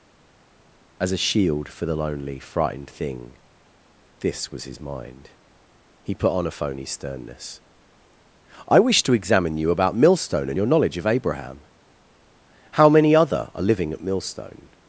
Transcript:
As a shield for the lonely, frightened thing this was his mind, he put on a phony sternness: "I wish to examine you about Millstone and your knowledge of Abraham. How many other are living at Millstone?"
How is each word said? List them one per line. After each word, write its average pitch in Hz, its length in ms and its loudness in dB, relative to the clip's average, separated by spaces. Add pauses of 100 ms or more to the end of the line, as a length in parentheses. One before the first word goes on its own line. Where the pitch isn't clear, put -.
(1000)
As 92 120 -2
a 92 60 -2
shield 78 500 0
for - 180 -8
the 80 100 -2
lonely, 71 440 -6
frightened 69 500 -4
thing 65 480 -10 (840)
this - 300 -4
was 64 120 -12
his 67 160 -14
mind, 67 520 -14 (720)
he 101 120 -6
put 95 160 0
on 87 160 -2
a 78 40 -4
phony 69 360 -8
sternness: 64 760 -12 (1040)
"I 139 120 6
wish 233 240 4
to 131 100 2
examine 92 440 2
you 78 140 0
about 87 260 0
Millstone 120 520 2
and 71 100 -2
your 98 100 0
knowledge 120 320 0
of 85 80 -6
Abraham. 71 580 -4 (1080)
How 151 160 6
many 151 260 6
other 139 400 2
are - 80 -6
living 92 300 2
at - 80 -8
Millstone?" - 680 -8 (180)